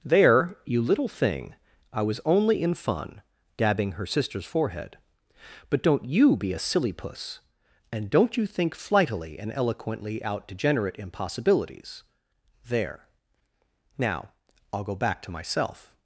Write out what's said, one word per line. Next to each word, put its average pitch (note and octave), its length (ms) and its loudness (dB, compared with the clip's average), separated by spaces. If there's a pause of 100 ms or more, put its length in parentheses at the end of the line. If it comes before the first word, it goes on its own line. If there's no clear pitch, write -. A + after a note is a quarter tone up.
There, D3+ 600 6
you A#2+ 160 0
little G3+ 260 2
thing, D#2+ 480 -2 (380)
I A2+ 80 -2
was G#2+ 240 0
only G#3 380 4
in E3+ 100 0
fun,' - 480 -4 (360)
dabbing G#2 360 2
her F2 120 -6
sister's - 400 -4
forehead; B2 520 -4 (720)
'but C#3+ 140 0
don't D3 220 4
you F3 300 4
be F#2+ 180 -4
a - 60 -6
silly C3+ 320 -2
puss, - 500 -12 (500)
and G#2+ 180 -6
don't G3 280 4
you G#3+ 100 0
think E3+ 260 -2
flightily A2 640 -2
and G#2+ 140 -6
eloquently A2 720 -4
out G#2 240 -6
degenerate G#2+ 500 -2
impossibilities. G#2 1040 -2 (640)
There! G#2+ 400 -4 (920)
Now, G2+ 360 -4 (400)
I'll G2+ 100 -4
go G2 120 -6
back G2 280 -2
to - 80 -12
myself. - 640 -6 (100)